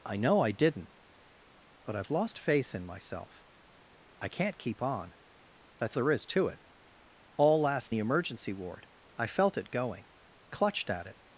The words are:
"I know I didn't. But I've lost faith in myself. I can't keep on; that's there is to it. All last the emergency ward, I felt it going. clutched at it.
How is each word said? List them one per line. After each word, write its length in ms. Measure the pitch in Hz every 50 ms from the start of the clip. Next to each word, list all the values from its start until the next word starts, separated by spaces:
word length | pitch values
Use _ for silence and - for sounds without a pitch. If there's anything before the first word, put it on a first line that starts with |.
| _
"I 120 | - 104
know 240 | 101 107 139 202 208
I 100 | 139 110
didn't. 400 | 101 - 147 160 156 95 82 - - - - - - - - - - - - - - - - - - - -
But 100 | - 104
I've 140 | 104 95 -
lost 280 | 143 170 220 226 -
faith 360 | - - - 147 143 127 - -
in 100 | 95 90
myself. 600 | 90 90 98 - - 98 87 92 - - - - - - - - - - - - - - - - - - -
I 100 | - -
can't 280 | - - 185 208 175
keep 240 | - - 123 107 -
on; 340 | 120 135 135 101 87 92 - - - - - - - - - - - - - -
that's 180 | 120 110 -
there 160 | 139 120 147
is 160 | 147 117 -
to 220 | - - 190 175 104
it. 120 | - - - - - - - - - - - - - - - - -
All 240 | - 147 151 156 156
last 340 | 151 139 143 131 - -
the 80 | 117 110
emergency 560 | 107 113 135 170 175 - 127 110 - - 98
ward, 320 | 98 92 90 87 - - - - - - - - -
I 80 | 117
felt 320 | 110 - - 190 196 - -
it 120 | - -
going. 380 | - 123 127 120 - - - - - - - - - - -
clutched 420 | - - - 202 208 - - - -
at 160 | 95 87 87
it. 120 | 101 - - - - -